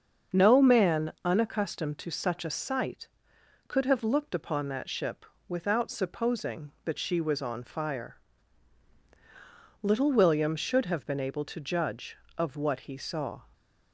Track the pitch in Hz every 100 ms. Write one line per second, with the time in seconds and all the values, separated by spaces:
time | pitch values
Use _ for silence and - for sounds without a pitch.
0 | _ _ _ 185 196 262 269 240 190 156
1 | 156 - 180 185 226 - 202 - 151 147
2 | 175 - 190 170 160 - - 269 156 -
3 | - _ _ _ _ _ _ 269 262 262
4 | 220 277 - 165 - 147 143 135 - -
5 | 135 101 - _ _ 175 202 226 - -
6 | 190 - 233 240 131 113 147 _ - 151
7 | - 170 156 143 131 117 123 - 156 135
8 | 120 - _ _ _ _ _ _ _ _
9 | _ _ _ - - - - _ 202 214
10 | 285 254 180 151 151 160 - 254 180 165
11 | - 139 135 147 147 170 139 175 143 107
12 | - - _ - 165 147 147 131 - 135
13 | - 160 131 113 - _ _ _ _